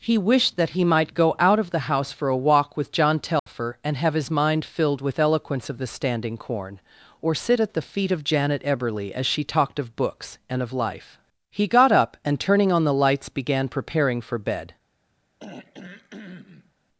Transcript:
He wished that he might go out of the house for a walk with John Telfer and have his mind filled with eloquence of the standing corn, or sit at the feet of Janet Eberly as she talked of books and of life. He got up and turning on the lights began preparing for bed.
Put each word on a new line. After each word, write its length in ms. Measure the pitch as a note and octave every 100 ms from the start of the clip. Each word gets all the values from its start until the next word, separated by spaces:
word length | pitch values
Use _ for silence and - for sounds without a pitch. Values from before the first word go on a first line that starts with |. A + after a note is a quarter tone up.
He 140 | - A3+
wished 400 | F#3 B3+ - -
that 140 | E3
he 120 | F3+
might 300 | F3 D#3+ D#3
go 220 | - D#3+ -
out 220 | F3+ G#3+
of 100 | F3
the 160 | D#3+
house 260 | A#2+ C#3 C#3
for 160 | - C#3
a 100 | C3
walk 380 | C#3 D3 C#3+
with 160 | - C#3+
John 280 | - D3+ D#3
Telfer 580 | - D#3+ - - A#2+ -
and 140 | D3 C3+
have 180 | D#3+
his 160 | D3+ C#3+
mind 340 | D#3 D3+ D#3
filled 340 | - - D#3 C#3
with 200 | C3+ D3
eloquence 500 | D#3 D#3 - C3+ -
of 80 | B2
the 80 |
standing 520 | B2+ - C3+ A#2 A2 A2+
corn, 440 | - A2+ F#2+ G2 _ - - _
or 140 | D#3+
sit 240 | D#3 - A#3+
at 160 | G#3+
the 80 | -
feet 280 | - G3+ F#3+
of 120 | E3+
Janet 400 | C#3+ D3+ C#3+ C#3+
Eberly 480 | C#3+ C3 A#2+ G#2+ G2+
as 160 | - C3
she 160 | -
talked 340 | C#3+ D#3+ C#3 -
of 180 | A#2+
books 440 | - A#2 - - - _
and 140 | B2+
of 100 | A#2+
life. 460 | B2+ A2 E2+ - - _ _ _
He 160 | - G#3
got 240 | A#3+ C4
up 260 | F3 A#2 -
and 140 | D3 C#3+
turning 320 | - G3+ G3
on 120 | E3+
the 120 | D#3
lights 340 | C#3 C#3 C#3 -
began 400 | - B2 C3+ C3+
preparing 520 | - - D#3+ C#3 A#2+
for 180 | - A#2
bed. 340 | G#2+ F#2+ D#2+ _ _ _ _ _ _ _ G#3 D3+ - - F3+ G#3 _ A3 G3 F3+ - D3 _ _ _